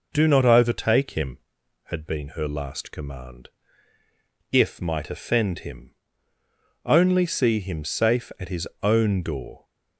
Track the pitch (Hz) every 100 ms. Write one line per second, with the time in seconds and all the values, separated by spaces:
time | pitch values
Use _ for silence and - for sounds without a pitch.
0 | _ - 156 139 123 120 120 113 - 117
1 | 139 - 69 62 _ _ _ _ _ 82
2 | 76 78 73 - 76 73 69 - - -
3 | 71 67 64 62 - _ _ _ _ _
4 | _ _ _ _ _ 131 104 - 85 78
5 | 73 - - 120 104 85 73 62 60 _
6 | _ _ _ _ _ _ _ _ - 147
7 | 180 180 180 - 120 110 92 82 76 -
8 | 113 123 - - 90 87 82 _ 104 113
9 | 110 95 82 69 58 58 _ _ _